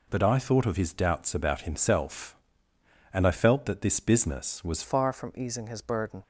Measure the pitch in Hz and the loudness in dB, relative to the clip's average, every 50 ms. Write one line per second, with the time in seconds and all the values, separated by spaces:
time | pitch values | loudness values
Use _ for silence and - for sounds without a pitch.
0 | _ _ - 92 98 101 123 131 - - 131 131 120 117 87 98 90 80 - - | _ _ 0 2 4 4 4 2 2 2 2 2 2 2 0 0 -2 -2 -2 0
1 | 92 87 82 - - - - 82 - 76 71 - - 80 78 - - - 107 82 | 0 0 0 -2 -4 -6 -4 -2 0 0 -2 -2 -6 -8 -6 -2 2 2 2 2
2 | 69 71 - - - - - _ _ _ _ _ _ _ _ _ _ _ _ _ | 0 -4 -10 -14 -16 -16 -18 _ _ _ _ _ _ _ _ _ _ _ _ _
3 | _ _ - 95 92 92 90 - - 113 127 139 - - 92 - - 101 - - | _ _ 0 4 4 4 4 6 4 4 4 4 0 -6 -6 -2 -2 -2 -2 0
4 | _ - 113 120 - 80 71 65 - - - - - 87 80 - - - - 135 | _ 4 4 4 4 -2 -4 -6 -8 -10 -12 -8 -4 -4 -4 -4 -4 -2 0 0
5 | 131 131 127 - - 120 - - 131 123 113 120 110 110 117 101 - - 120 113 | 0 0 -2 -4 -12 -12 -8 -8 -8 -8 -8 -8 -10 -10 -12 -12 -6 -4 -4 -4
6 | 110 104 - 95 - | -4 -4 -8 -14 -14